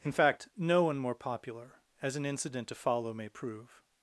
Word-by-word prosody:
In 145 - -1
fact, 145 - +5
no 175 -1 +6
one 155 -3 +2
more 125 -2 -1
popular, 120 +2 -8 0.2
as 135 0 -1
an 145 -1 -2
incident 140 -4 -3
to - - -6
follow 115 -1 0
may 110 -1 -9
prove. 115 0 -11
130 Hz, 195 wpm, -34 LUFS, 115-145 Hz, 0.2 s, no